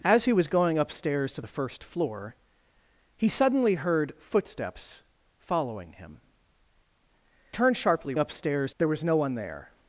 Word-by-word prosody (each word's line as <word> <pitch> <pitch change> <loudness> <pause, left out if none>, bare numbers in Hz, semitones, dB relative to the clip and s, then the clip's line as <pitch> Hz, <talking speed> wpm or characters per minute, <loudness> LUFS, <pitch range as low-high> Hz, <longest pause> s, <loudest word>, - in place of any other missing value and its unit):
As 220 +5 +6
he 250 - +4
was 180 -6 +4
going 175 -1 +3
upstairs 145 -2 -1
to - - -9
the - - -12
first 135 -4 -6
floor, 110 - -5 0.8
he 225 - +2
suddenly 260 -4 +4
heard 165 -3 0
footsteps 195 +6 -4 0.3
following 115 - -4
him. 85 -5 -20 1.3
Turned 250 +1 +3
sharply 160 -5 +1
upstairs; 145 -2 -1
there 165 - +3
was 155 +1 -2
no 165 -1 +3
one 140 -4 +1
there. 80 - -9
155 Hz, 140 wpm, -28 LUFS, 135-180 Hz, 1.3 s, As